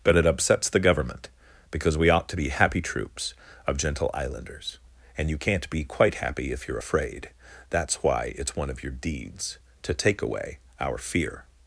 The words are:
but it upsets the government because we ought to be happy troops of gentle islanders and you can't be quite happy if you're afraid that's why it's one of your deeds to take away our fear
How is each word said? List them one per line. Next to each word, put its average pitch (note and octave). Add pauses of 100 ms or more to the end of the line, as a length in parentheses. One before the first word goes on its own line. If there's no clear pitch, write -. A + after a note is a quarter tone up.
but E2+
it E2
upsets E2+
the G2+
government D#2+ (400)
because D#2+
we E2
ought E2
to F#2+
be D2+
happy F2+
troops - (320)
of C#2
gentle D2
islanders - (400)
and D#2
you D#2
can't G2
be D#2
quite -
happy B1+
if B1
you're B1
afraid - (400)
that's -
why A#1+
it's -
one C#2+
of C2
your C2+
deeds B1+ (240)
to -
take -
away - (200)
our C2
fear - (200)